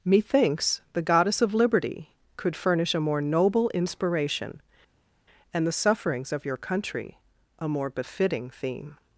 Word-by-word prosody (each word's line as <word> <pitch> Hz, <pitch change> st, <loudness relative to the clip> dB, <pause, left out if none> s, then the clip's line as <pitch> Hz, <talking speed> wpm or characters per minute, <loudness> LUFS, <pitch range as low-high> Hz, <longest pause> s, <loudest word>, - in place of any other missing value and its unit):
Methinks 195 Hz, -, +3 dB
the 170 Hz, -, -1 dB
goddess 175 Hz, +6 st, +4 dB
of 220 Hz, -3 st, +2 dB
Liberty 220 Hz, -8 st, +1 dB, 0.3 s
could 180 Hz, -3 st, -3 dB
furnish 170 Hz, -1 st, +1 dB
a -, -, +1 dB
more 150 Hz, -1 st, 0 dB
noble 190 Hz, +10 st, +3 dB
inspiration, 175 Hz, -5 st, -2 dB, 0.9 s
and 165 Hz, -1 st, +1 dB
the 165 Hz, -, 0 dB
sufferings 165 Hz, -, 0 dB
of 145 Hz, -, -4 dB
your 135 Hz, -2 st, -4 dB
country 190 Hz, +3 st, -5 dB, 0.4 s
a 160 Hz, -, -4 dB
more 140 Hz, -2 st, -2 dB
befitting 130 Hz, +2 st, -3 dB
theme." 135 Hz, +3 st, -9 dB
170 Hz, 135 wpm, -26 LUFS, 150-195 Hz, 0.9 s, goddess